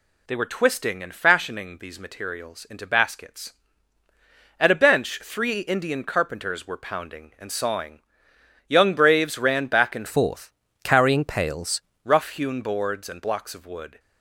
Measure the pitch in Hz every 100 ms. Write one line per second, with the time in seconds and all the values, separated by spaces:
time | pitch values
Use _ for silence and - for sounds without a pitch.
0 | _ _ - 123 120 - 247 - 117 92
1 | 90 - 170 175 - 107 92 87 95 87
2 | 92 - 95 87 85 85 - 107 95 117
3 | 113 - - - - _ _ _ _ _
4 | _ _ _ _ _ _ 170 185 285 175
5 | 117 - - - 240 214 175 190 175 135
6 | 123 180 165 107 98 87 - 90 - 95
7 | 85 78 78 _ 101 - 120 104 78 76
8 | _ _ _ _ _ _ _ 156 196 151
9 | 151 156 156 127 131 135 135 113 120 120
10 | 107 147 107 - - _ _ _ - 135
11 | 131 139 151 - 80 73 85 - _ _
12 | 117 151 - - 139 131 110 104 101 101
13 | 101 - - 98 - 95 90 87 78 _
14 | _ _